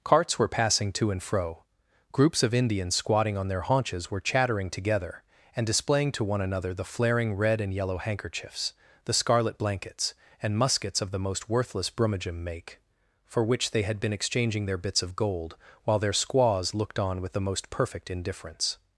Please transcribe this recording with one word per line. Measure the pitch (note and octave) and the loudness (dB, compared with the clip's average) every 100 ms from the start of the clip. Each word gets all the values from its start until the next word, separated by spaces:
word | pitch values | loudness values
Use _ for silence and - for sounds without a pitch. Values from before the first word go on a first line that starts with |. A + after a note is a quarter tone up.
Carts | - D#3 F3 - | 6 4 4 0
were | G#2+ | 0
passing | - A2+ - G2+ | 2 2 2 0
to | - A2 | 0 0
and | F#2+ | 0
fro; | - G2+ E2+ E2 _ _ _ _ _ | -2 -2 -2 -8 _ _ _ _ _
groups | - D3+ - | 4 4 4
of | B2 | 2
Indians | A#2+ B2 G2+ F2+ | 2 2 0 0
squatting | - - G#2+ G#2+ G2 | -2 2 2 2 0
on | F#2+ | -2
their | F#2 | -2
haunches | - C3+ - F2+ F2 | 2 0 0 -6 -6
were | G2 | -6
chattering | - C3 B2+ G#2+ F#2 | 0 2 2 0 -2
together, | - G2 G#2 F2 - _ _ _ | -4 0 0 -2 -12 _ _ _
and | - A2 | -4 0
displaying | A2 - C#3+ C#3+ | 0 2 2 2
to | - | 0
one | G#2 G2+ | 0 0
another | F#2+ F#2+ F#2 | 0 -2 -2
the | F#2+ F#2+ | -6 -8
flaring | - A#2 A#2 A2+ | 0 2 2 0
red | G2 G#2+ A2 | 2 2 2
and | G2 | 0
yellow | F#2+ F#2+ F#2 | -2 -2 -2
handkerchiefs, | A2 G2+ - - - - - _ _ _ | -4 -6 -6 -10 -10 -8 -8 _ _ _
the | - | -2
scarlet | - - A#2+ A2+ - | -2 4 2 2 -2
blankets, | G#2 G2 - - - - - _ | -2 -2 -8 -6 -6 -6 -20 _
and | A2 G#2 | -2 2
muskets | C3 - G2+ - | 2 0 -2 -4
of | G2 | -4
the | G2 | -2
most | F#2+ G2 - | -2 -4 0
worthless | A#2 A#2+ G2 F2+ | 0 0 -4 -4
Brummagem | - A2 G2 F2+ E2+ | 0 0 2 -4 -6
make, | E2+ E2+ - - _ _ _ _ _ | -8 -8 -12 -20 _ _ _ _ _
for | - | 0
which | A2 B2 - | 2 2 2
they | A2+ | 0
had | G2+ G#2 | 0 0
been | A2 | -2
exchanging | G#2 - B2+ A#2 G#2+ | -2 -2 0 0 0
their | G2+ F#2+ | -2 -2
bits | G2 - | 0 -2
of | F2+ | -2
gold, | F2+ G#2+ F2+ D#2+ - - - | -2 0 0 -6 -12 -20 -6
while | - G#2+ | 2 2
their | G2+ | 4
squaws | - - C3+ A#2+ F#2+ F#2 | 0 2 4 6 4 0
looked | G#2+ G#2 - | -2 -2 0
on | G2 F#2 | 0 -2
with | F2+ | -4
the | G#2 | -2
most | G2 F#2+ - | -2 -2 -6
perfect | - B2 F2+ - | -2 -2 -2 -8
indifference. | F2+ F2+ F2+ D#2+ D#2+ - - _ | -6 -4 -6 -12 -6 -6 -6 _